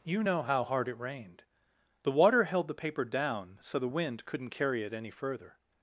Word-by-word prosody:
You 185 +6 0
know 185 -6 +2
how 135 -4 +2
hard 130 0 0
it 125 -2 -6
rained. 120 -7 -10 0.6
The 140 - +2
water 210 - +8
held 175 -2 0
the 150 - -4
paper 155 -3 -3
down, 115 -7 -3
so - - -3
the 130 -2 -1
wind 140 -4 -3
couldn't 125 -2 -7
carry 130 -6 0
it 105 - -8
any 110 -1 -7
further. 135 +1 -7
135 Hz, 205 wpm, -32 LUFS, 120-160 Hz, 0.6 s, water